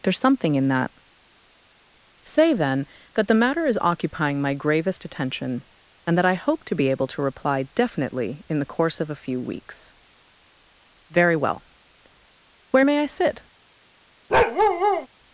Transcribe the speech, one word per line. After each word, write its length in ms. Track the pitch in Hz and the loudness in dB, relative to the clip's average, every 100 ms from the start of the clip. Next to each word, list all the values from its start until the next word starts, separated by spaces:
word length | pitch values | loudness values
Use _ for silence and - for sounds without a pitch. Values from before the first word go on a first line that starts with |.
There's 180 | - 180 | 0 2
something 360 | 262 269 165 | 2 2 2
in 120 | 139 135 | 2 2
that. 220 | 131 127 - _ _ _ _ _ _ _ _ _ _ _ _ | 0 -2 -6 _ _ _ _ _ _ _ _ _ _ _ _
Say, 300 | - - 330 | -2 4 4
then, 320 | 240 143 135 139 - - | 4 2 0 -2 -12 -6
that 140 | - 208 | -2 2
the 80 | |
matter 300 | 220 240 311 | 4 2 0
is 120 | 311 208 | 0 0
occupying 600 | 175 175 - - 147 143 | 0 -2 -6 -2 -2 0
my 120 | 143 | -2
gravest 520 | 139 151 156 170 185 | -2 0 0 -2 -6
attention, 580 | - - 131 - 127 120 - _ _ _ | -12 -6 -6 -4 -6 -6 -8 _ _ _
and 120 | - 170 | 0 2
that 80 | |
I 80 | 180 | 2
hope 300 | 185 - 320 | 0 -2 -4
to 100 | - | -4
be 140 | 165 135 | -2 0
able 180 | 135 131 | 0 -4
to 140 | - | -2
reply 420 | 139 - 151 139 131 | -4 -4 -2 -2 -2
definitely 680 | - 240 - 135 127 104 147 - | -2 -2 -2 -4 -4 -6 -8 -6
in 120 | 151 | -4
the 60 | |
course 340 | 143 - 165 - | -4 -2 -2 -2
of 100 | 156 | -8
a 120 | 147 | -8
few 180 | - 127 | -6 -6
weeks.' 540 | 120 - - - - - _ _ _ _ _ _ _ _ _ _ _ | -6 -10 -12 -20 -20 -20 _ _ _ _ _ _ _ _ _ _ _
'Very 260 | 165 175 | 2 2
well. 280 | 160 120 - - _ _ _ _ _ _ _ _ _ _ | 2 0 -4 -10 _ _ _ _ _ _ _ _ _ _
Where 140 | 262 | 2
may 160 | 277 294 | 4 2
I 80 | 294 | -2
sit? 340 | - 349 - - _ _ _ _ _ _ _ _ - 440 262 427 349 403 349 262 _ _ | -2 -2 -2 -18 _ _ _ _ _ _ _ _ 2 2 2 2 2 0 0 -4 _ _